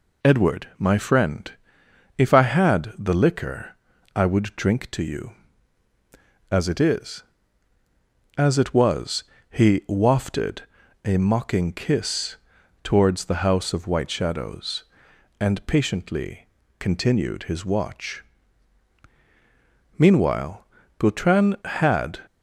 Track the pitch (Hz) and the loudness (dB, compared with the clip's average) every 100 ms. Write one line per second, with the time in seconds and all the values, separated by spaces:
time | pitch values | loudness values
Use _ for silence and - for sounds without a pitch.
0 | _ _ 139 131 87 - - _ 98 202 | _ _ 2 4 4 0 -12 _ 0 2
1 | - 131 87 - - - _ _ _ _ | 2 2 2 -4 -14 -20 _ _ _ _
2 | _ - 131 135 127 143 185 95 78 - | _ -2 4 4 4 2 2 2 -2 -6
3 | 98 90 143 - 67 65 - _ _ _ | -2 2 2 0 -10 -10 -14 _ _ _
4 | _ - 92 98 104 - 98 120 - - | _ -2 0 0 -2 -4 -2 -2 -4 -8
5 | 80 76 - - _ _ _ _ _ _ | -6 -8 -12 -20 _ _ _ _ _ _
6 | _ _ _ _ _ 95 87 82 156 131 | _ _ _ _ _ 0 0 0 0 0
7 | - - _ _ _ _ _ _ _ _ | -6 -20 _ _ _ _ _ _ _ _
8 | _ _ _ - 143 135 127 123 120 71 | _ _ _ 0 2 2 2 4 2 0
9 | 58 - - _ _ - 110 98 - 101 | -6 -10 -10 _ _ 4 4 4 0 0
10 | 113 131 - - 50 - - _ _ _ | 2 2 -2 -6 -6 -8 -20 _ _ _
11 | 104 95 95 113 - 98 87 - - 135 | -2 2 2 0 0 -2 -2 -4 -4 -2
12 | - - - - _ _ _ _ - 101 | -2 -8 -8 -14 _ _ _ _ 0 2
13 | 98 90 - 87 95 92 - 90 90 85 | 4 0 -4 -2 0 0 -2 -6 -4 -4
14 | 69 - 87 82 55 - - - _ _ | -4 -4 -4 -4 -10 -12 -12 -12 _ _
15 | _ _ _ _ 104 98 - 156 131 92 | _ _ _ _ -2 -2 0 -2 0 -6
16 | - 78 50 - _ _ _ _ 101 82 | -6 -8 -8 -14 _ _ _ _ -4 0
17 | 123 123 65 50 - 85 92 104 82 - | 0 0 -2 -6 -8 -8 -4 -4 -4 -10
18 | - - _ _ _ _ _ _ _ _ | -14 -14 _ _ _ _ _ _ _ _
19 | _ _ _ _ _ _ _ _ _ - | _ _ _ _ _ _ _ _ _ 4
20 | 165 175 78 58 73 98 _ _ _ _ | 6 6 2 0 -6 -12 _ _ _ _
21 | 107 - 175 190 202 190 - - 156 92 | 0 2 0 2 0 -2 -8 -2 0 0
22 | 64 - - _ | -4 -12 -20 _